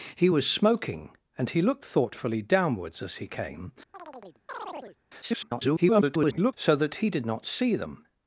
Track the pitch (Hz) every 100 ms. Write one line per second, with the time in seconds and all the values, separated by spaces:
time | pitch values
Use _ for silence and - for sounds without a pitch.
0 | - - 180 156 123 - 208 233 - 80
1 | 76 _ _ - 123 165 196 - - 156
2 | 120 - 123 110 107 190 175 104 85 -
3 | 95 - - - 85 - 90 - - 381
4 | 339 262 196 _ - 480 392 330 240 -
5 | _ - - 226 - 120 131 160 175 220
6 | 143 165 147 160 226 - - 147 151 -
7 | 220 151 113 110 - - 247 156 82 71
8 | _ _